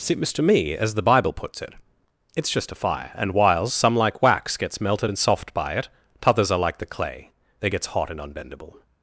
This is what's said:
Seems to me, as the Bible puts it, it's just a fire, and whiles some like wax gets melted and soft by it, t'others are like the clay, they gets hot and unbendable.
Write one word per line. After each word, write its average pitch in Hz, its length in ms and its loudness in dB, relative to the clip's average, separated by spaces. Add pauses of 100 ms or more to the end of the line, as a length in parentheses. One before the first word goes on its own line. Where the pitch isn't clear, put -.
Seems - 320 -2
to - 80 -2
me, 110 340 4
as 110 200 -2
the 104 80 0
Bible 120 280 4
puts - 300 -12
it, - 140 -14 (600)
it's 160 140 -2
just - 220 -2
a 117 40 -10
fire, 80 380 -4
and 98 220 -4
whiles 98 360 4
some 117 240 2
like 110 280 2
wax - 340 2
gets - 240 -6
melted 104 300 -2
and 101 100 -4
soft - 340 0
by 76 200 -4
it, 110 160 -6 (320)
t'others 107 320 4
are 90 40 2
like 87 220 -2
the - 80 -8
clay, 73 460 -8 (260)
they 104 100 -2
gets 90 180 -2
hot 80 220 -2
and 78 120 -10
unbendable. 73 560 -14 (260)